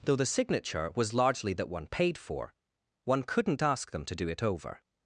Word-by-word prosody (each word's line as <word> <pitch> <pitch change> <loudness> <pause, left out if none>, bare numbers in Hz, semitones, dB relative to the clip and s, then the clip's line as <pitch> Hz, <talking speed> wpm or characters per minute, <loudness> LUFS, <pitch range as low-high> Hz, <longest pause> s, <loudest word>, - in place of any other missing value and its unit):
Though 140 - +4
the 135 0 +2
signature 130 - 0
was 115 -2 +1
largely 125 -5 +3
that - - -4
one 85 -4 -7
paid 175 -2 +1
for, - - -8 0.5
one 130 +1 +2
couldn't 155 - +1
ask 145 -5 +2
them - - -6
to - - -5
do 85 - -2
it 80 +5 -4
over. 100 -8 -2
125 Hz, 200 wpm, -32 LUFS, 95-145 Hz, 0.5 s, Though